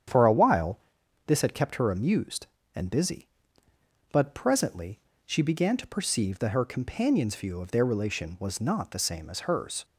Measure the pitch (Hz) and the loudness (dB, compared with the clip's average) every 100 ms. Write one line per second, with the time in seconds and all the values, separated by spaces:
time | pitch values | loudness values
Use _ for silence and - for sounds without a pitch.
0 | - 131 117 110 - 95 80 107 _ _ | 2 6 6 8 6 4 0 -8 _ _
1 | _ _ - 151 123 - 147 - 117 92 | _ _ 0 0 0 -2 -4 0 0 0
2 | 135 220 - - - _ _ - 92 123 | 0 0 -2 -10 -12 _ _ -8 -2 -2
3 | 180 - - _ _ _ _ _ _ _ | -2 -6 -14 _ _ _ _ _ _ _
4 | _ 143 143 - 247 262 123 90 87 107 | _ 2 2 -2 0 2 0 -4 -10 -12
5 | _ _ - - 151 160 180 247 - - | _ _ -4 0 0 2 2 0 -4 -6
6 | - - 98 98 110 127 120 - 127 - | -2 -2 -2 -2 0 0 0 -4 -6 -2
7 | 254 247 110 - 98 87 90 117 123 107 | 2 2 0 -4 -6 -6 -2 2 2 2
8 | 104 - 82 90 98 - 120 208 - - | -2 -4 -8 -6 -6 -4 -2 -2 -4 -4
9 | - 82 76 - - 165 - - - | -4 -4 -8 -8 -2 -2 -4 -10 -12